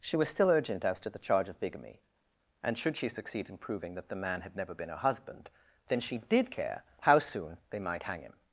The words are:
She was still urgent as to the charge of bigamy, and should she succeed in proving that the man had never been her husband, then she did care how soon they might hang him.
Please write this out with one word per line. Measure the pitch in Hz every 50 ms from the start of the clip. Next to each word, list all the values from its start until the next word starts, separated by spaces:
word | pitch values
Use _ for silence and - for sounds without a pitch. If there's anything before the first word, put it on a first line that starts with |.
She | - - -
was | 160 151
still | - - - 202 185
urgent | 165 156 123 - 104 90 -
as | 95 92 -
to | - 107
the | - -
charge | - - 110 95 92
of | 98 90 _
bigamy, | 107 90 - 71 60 55 - _ _ _ _ _ _ _ _ _ _ _ _ _ -
and | 123 113
should | - - 160 147
she | - -
succeed | 117 - - - - - 110 95 -
in | 98
proving | - - - 110 95 85 87 90
that | 92 - _
the | -
man | 95 95 95 92 90
had | 85 92 85
never | 98 95 90 85
been | 82 85 82
her | 80
husband, | - 120 135 127 - - - - - - - _ _ _ _ _ _ _
then | - 127 120
she | 139 - 131
did | 113 - - 220 247 254 -
care | - - 78 57 50 - - _ _ _
how | - 156 147 151
soon | - - - 107 82 78 87 - _ _
they | - 104
might | 95 87 87 - -
hang | - 92 82
him. | 67 53 - _ _ _